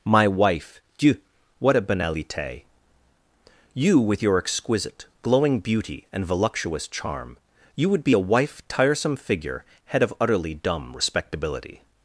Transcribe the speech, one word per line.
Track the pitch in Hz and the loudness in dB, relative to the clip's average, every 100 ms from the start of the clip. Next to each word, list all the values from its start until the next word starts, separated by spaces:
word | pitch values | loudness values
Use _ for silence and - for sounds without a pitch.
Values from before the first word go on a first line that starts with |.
"My | 107 107 107 | 4 6 6
wife! | 95 101 82 - - _ - | 4 2 2 -8 -20 _ 2
Dieu! | 147 - _ _ _ _ | 2 2 _ _ _ _
What | 127 135 | 2 2
a | |
banalité! | 98 98 82 80 76 - 69 62 _ _ _ _ _ _ _ _ _ _ _ | 0 -2 -2 -4 -6 -8 -8 -12 _ _ _ _ _ _ _ _ _ _ _
You, | 123 165 165 | -2 4 4
with | 107 101 | 4 0
your | 107 92 | 2 2
exquisite, | - - - 107 - - - _ | 0 -8 -2 -4 -4 -12 -20 _
glowing | 117 127 147 127 | 0 2 2 0
beauty | - 110 - 67 _ | 0 -2 -2 -12 _
and | 98 90 | -8 -2
voluptuous | 90 110 - 87 76 - | 0 0 -2 -6 -6 -8
charm, | - - 69 62 - _ _ _ - | -10 -8 -8 -12 -20 _ _ _ -4
you | 175 | 0
would | 196 | 0
be | 135 | 2
a | 113 | 2
'wife' | 92 113 143 - _ | 4 2 0 -8 _
tiresome | - 135 147 156 139 | 0 0 2 -2 -4
figure | - 92 73 64 _ _ _ | -4 -4 -4 -10 _ _ _
head | 127 | 0
of | 117 - | 0 0
utterly | 117 101 80 | 0 0 -2
dumb | 78 92 82 64 | -4 -4 -4 -8
respectability? | 64 - - - 82 78 65 - - _ _ | -6 -4 -4 -6 -6 -6 -6 -10 -20 _ _